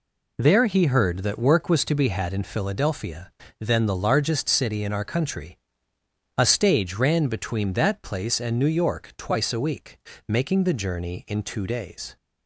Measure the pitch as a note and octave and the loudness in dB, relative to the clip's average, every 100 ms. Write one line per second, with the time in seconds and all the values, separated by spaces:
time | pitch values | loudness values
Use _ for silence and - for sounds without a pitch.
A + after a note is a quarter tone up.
0 | _ _ _ - B2 G3+ A#3+ F#3+ E3 B2+ | _ _ _ 2 4 6 4 2 4 4
1 | F#2+ F2+ G2+ A2+ A#2+ D#3+ - E3 - D3 | 2 0 -4 0 4 4 4 0 2 0
2 | C3 F#2+ F2+ F#2+ G2 A2 G2 G2 D3+ D3+ | 0 0 -2 -2 -4 -4 -4 0 -2 -2
3 | F#2 D#2+ - _ - _ A2 A2+ A2 F#2 | -8 -10 -14 _ -20 _ 0 2 2 2
4 | G#2 C#3 D3 D#3 - - A#2 G#2 G#2 G#2 | 2 2 2 -2 -2 -2 0 -2 -2 -4
5 | G#2 E3+ D3 - E2 - _ _ _ _ | -2 -2 -2 -6 -10 -18 _ _ _ _
6 | _ _ _ - B2 - G3+ C#3 F#2 G2 | _ _ _ 0 2 4 4 2 0 0
7 | C3+ E3 C#3+ A#2 - A2+ G2+ F#2+ E3 G#3 | 2 2 0 -2 -4 -2 0 0 0 -2
8 | - F#2+ G#2+ - A#2+ A#2 C#3+ D#3+ E3 F2 | -6 -6 -4 -4 -2 0 0 2 0 -2
9 | - - - A2+ - A#2 D3 - - - | -10 -16 -4 -2 -2 -2 -4 -6 -10 -20
10 | - - - A2 - F#3+ F3+ C3+ F#2+ F2+ | -20 -16 -2 -2 2 2 2 0 -2 -2
11 | F2 F2 - G#2+ G2+ - F#2+ A#2+ F#2 - | -4 -6 -4 -4 -4 -4 -4 -4 -6 -12
12 | - - _ _ | -14 -16 _ _